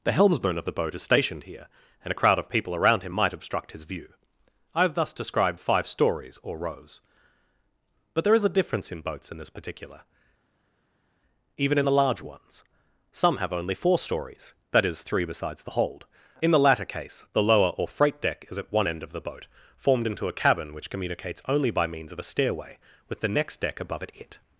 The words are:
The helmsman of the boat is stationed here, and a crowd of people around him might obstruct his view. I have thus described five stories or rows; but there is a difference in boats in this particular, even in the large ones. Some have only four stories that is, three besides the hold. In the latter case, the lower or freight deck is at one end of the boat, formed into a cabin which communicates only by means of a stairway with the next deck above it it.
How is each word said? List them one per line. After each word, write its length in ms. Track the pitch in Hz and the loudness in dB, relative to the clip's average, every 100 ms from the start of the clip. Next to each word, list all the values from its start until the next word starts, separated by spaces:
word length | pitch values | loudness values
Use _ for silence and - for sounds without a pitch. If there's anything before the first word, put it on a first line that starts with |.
The 80 | - | 0
helmsman 440 | 117 202 147 92 85 | 6 6 6 2 0
of 80 | |
the 60 | 90 | -4
boat 240 | 85 82 | -2 -4
is 80 | 82 | -4
stationed 400 | - 127 - 80 | 2 2 2 -6
here, 240 | 90 85 - _ _ _ | -12 -18 -18 _ _ _
and 80 | 92 | -14
a 40 | |
crowd 240 | - 113 92 | 2 4 4
of 100 | - | 0
people 260 | 113 92 | -4 -2
around 280 | 85 101 113 | 2 4 4
him 80 | 92 | 0
might 240 | 95 95 | 0 0
obstruct 400 | 87 - 87 - | -2 -6 -8 -8
his 100 | 80 | -16
view. 280 | 80 90 - _ _ _ _ _ _ | -10 -10 -10 _ _ _ _ _ _
I 100 | 160 | -2
have 120 | 180 | 0
thus 180 | 147 160 | 0 -4
described 460 | - 113 - 92 85 | -4 -4 2 0 0
five 300 | - 98 87 | 0 0 0
stories 500 | - 139 80 64 - | 2 2 2 -8 -12
or 140 | 92 80 | -10 -6
rows; 440 | 85 69 64 - _ _ _ _ _ _ _ _ _ _ _ | -6 -8 -16 -20 _ _ _ _ _ _ _ _ _ _ _
but 80 | - | -2
there 120 | 196 | 4
is 100 | 220 | 4
a 100 | 202 | 4
difference 380 | 175 - 104 - | 2 0 -2 -4
in 80 | 85 | -6
boats 320 | 78 73 - | -6 -8 -10
in 60 | 80 | -12
this 120 | 78 | -12
particular, 520 | - 87 - 73 71 _ _ _ _ _ _ _ _ _ _ _ _ _ _ _ - | -10 -10 -12 -14 -18 _ _ _ _ _ _ _ _ _ _ _ _ _ _ _ -2
even 220 | 139 143 | 0 2
in 80 | |
the 120 | 143 139 | 4 4
large 240 | 135 113 | 4 0
ones. 440 | 92 69 _ - _ _ _ _ _ | -8 -16 _ -16 _ _ _ _ _
Some 240 | - 175 113 | 2 2 2
have 160 | 90 | -2
only 220 | 87 87 | -2 -2
four 220 | - 180 185 | 0 2 2
stories 580 | - 82 67 - - _ _ | 2 -4 -4 -12 -16 _ _
that 120 | 120 | 2
is, 180 | 95 80 | 2 -4
three 220 | - 101 | -2 -2
besides 380 | 85 80 80 78 | -2 -4 -6 -8
the 140 | - 120 | -6 -2
hold. 300 | 92 69 - _ _ _ | -2 -2 -20 _ _ _
In 100 | 165 | 4
the 80 | 160 | 6
latter 280 | 139 131 98 | 6 4 0
case, 400 | 85 71 - - | -8 -10 -14 -2
the 120 | 110 | 2
lower 300 | 104 110 90 - | 6 6 6 2
or 100 | 87 | -4
freight 340 | - 147 - | 2 2 2
deck 260 | 90 - - | -6 -6 -8
is 80 | 92 | -10
at 140 | - | 0
one 160 | 107 95 | 0 0
end 160 | 82 | -2
of 100 | 73 | -8
the 80 | 82 | -8
boat, 280 | - 69 - _ - _ | -10 -12 -20 _ -20 _
formed 300 | - 127 113 | 2 2 0
into 220 | 101 95 | -2 -4
a 40 | |
cabin 400 | - 143 98 76 | 2 2 2 -2
which 160 | 76 - | -10 -8
communicates 540 | 98 90 87 92 87 - | -6 -4 -6 -8 -8 -2
only 220 | 143 131 | 0 0
by 180 | 90 82 | 0 -2
means 240 | 80 80 | -4 -10
of 80 | 82 | -8
a 100 | - | -4
stairway 500 | - 135 82 73 - _ _ _ | 0 0 -2 -8 -18 _ _ _
with 140 | - | -4
the 80 | 104 | -2
next 320 | 113 151 - | -2 -2 -4
deck 180 | 76 - | -6 -4
above 240 | 92 78 | -8 -6
it 100 | - | -8
it. 240 | - - - _ | -14 -18 -20 _